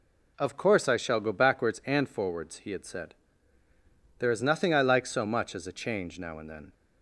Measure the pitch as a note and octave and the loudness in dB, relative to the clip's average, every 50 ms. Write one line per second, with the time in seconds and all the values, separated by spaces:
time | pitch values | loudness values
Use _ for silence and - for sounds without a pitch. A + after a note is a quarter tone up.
0 | _ _ _ _ _ _ _ - C#3+ B2 - - - F#3 G#3 F3+ - - A#2+ A2 | _ _ _ _ _ _ _ -4 -4 -4 -4 0 4 4 4 6 4 2 0 0
1 | - - B2 A2 G#2 A2 G2+ - B2+ C3+ B2 - C3 A2+ A2 - - C3 C#3 D3 | 0 0 0 0 0 -2 2 4 4 4 4 4 0 -2 -2 -2 -4 -2 0 0
2 | C3+ - - - G2+ F#2 E2+ E2+ D#2+ D2+ - - - A2+ F#2+ E2+ - - - F#2 | 0 -2 -4 -4 -4 -2 -4 -6 -8 -10 -14 -14 -10 -8 -8 -8 -8 -10 -10 -10
3 | D#2+ D#2 - _ _ _ _ _ _ _ _ _ _ _ _ _ _ _ _ _ | -12 -12 -16 _ _ _ _ _ _ _ _ _ _ _ _ _ _ _ _ _
4 | _ _ _ _ B2 A#2+ A#2 G#2 B2 C#3+ D#3+ E3 - F3+ D#3+ C#3+ C3+ B2+ B2+ B2+ | _ _ _ _ 0 0 0 2 2 0 2 2 2 4 4 4 6 6 4 4
5 | B2+ - - C3 A2 G#2 A#2 A#2 G2+ - - F#2+ E2+ F#2 F2+ - - A#2+ A2+ G2+ | 2 -2 -4 -2 -2 0 0 -2 -2 -4 -8 -10 -10 -10 -12 -8 -6 -6 -4 -4
6 | F2+ E2 D#2+ F2+ F2 E2+ D#2+ D#2 D#2 D#2 D#2 D#2 D2+ - _ _ _ _ _ _ | -6 -8 -10 -10 -10 -10 -10 -10 -12 -14 -14 -14 -16 -18 _ _ _ _ _ _